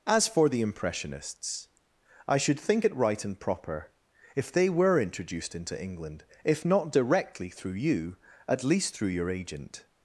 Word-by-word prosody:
As 220 +1 +6
for 160 -9 +5
the 125 -4 0
Impressionists, 75 -9 -5 0.6
I 140 - +4
should 140 +1 +2
think 220 +5 +3
it 220 - +4
right 105 -5 +1
and 100 -2 -7
proper 80 -2 -5 0.4
if - - -3
they 180 +2 +5
were 180 -1 +5
introduced 90 -4 -6
into 85 +1 -7
England 80 -5 -10 0.2
if 155 0 +2
not 175 -3 +3
directly 120 -8 +2
through 95 +1 -9
you, 95 - -1 0.3
at 130 - 0
least 170 +8 +2
through 105 - -2
your 90 -1 -2
agent. 90 -7 -8
110 Hz, 160 wpm, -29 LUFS, -, 0.6 s, As